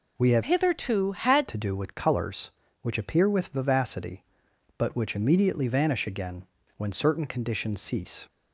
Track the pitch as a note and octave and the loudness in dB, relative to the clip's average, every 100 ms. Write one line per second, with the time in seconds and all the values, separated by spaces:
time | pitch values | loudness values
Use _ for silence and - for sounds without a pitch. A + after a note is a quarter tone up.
0 | _ _ B2 A#2 B3+ F4 F4+ F4 - G#3+ | _ _ 4 4 4 2 2 0 0 0
1 | G3 F#3+ B3 C#4+ C#4 G#2 G2+ G2 G2 - | 0 0 2 2 2 -4 -2 -2 -6 0
2 | D#3+ A2 - - - _ _ _ A#2+ A2 | 2 2 -2 -6 -10 _ _ _ -4 -4
3 | - E3 G3+ G3+ F3 C3+ C3+ C3 B2 - | 0 2 2 0 -2 -4 2 2 2 -4
4 | F#2 F#2 _ _ _ _ _ _ A#2+ - | -8 -12 _ _ _ _ _ _ -2 0
5 | A2 G2+ A2+ F3+ G3 - B2+ C3 D#3 - | -2 0 4 4 4 0 0 2 0 0
6 | - F#2+ F#2 F2+ - _ _ _ G#2 - | -4 -4 -6 -8 -14 _ _ _ -4 0
7 | D3+ D3+ D3 B2 A#2 G#2+ A2+ G#2 - A2 | 0 0 -4 -6 -4 -4 -4 -2 -2 -2
8 | F2+ - - _ _ | -6 -12 -14 _ _